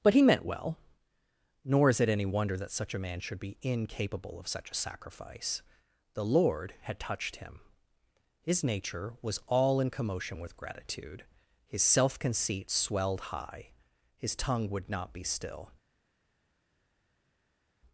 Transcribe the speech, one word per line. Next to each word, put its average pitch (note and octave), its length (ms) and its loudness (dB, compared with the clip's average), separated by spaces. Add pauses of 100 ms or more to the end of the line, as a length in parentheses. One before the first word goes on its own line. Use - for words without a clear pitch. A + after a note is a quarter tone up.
But G3+ 100 8
he C4+ 80 10
meant F3 240 8
well, - 340 -4 (840)
nor C#3 260 6
is B2 120 4
it A2+ 80 6
any G#2 160 2
wonder G2+ 320 0
that F#2+ 140 -8
such - 220 -4
a G#2 60 -4
man F2+ 200 -4
should F#2+ 200 -8
be G2 220 -8
incapable A2 760 -4
of F2+ 80 -10
such - 240 -8
a - 80 -6
sacrifice. - 840 -8 (540)
The G#2+ 100 -2
Lord A#2 560 2
had - 180 -8
touched - 380 -6
him. - 240 -14 (800)
His E3+ 220 0
nature G#2 580 -4
was A2 240 -4
all C3+ 340 4
in B2+ 120 0
commotion F#2+ 480 -4
with F2 180 -10
gratitude. - 680 -10 (420)
His G#2 160 0
self - 340 4
conceit G#2+ 540 -2
swelled F#2+ 500 0
high. - 520 -8 (440)
His - 180 -4
tongue A#2 340 0
would G2 200 -6
not F#2+ 240 -4
be F#2 100 -10
still. - 480 -8 (2250)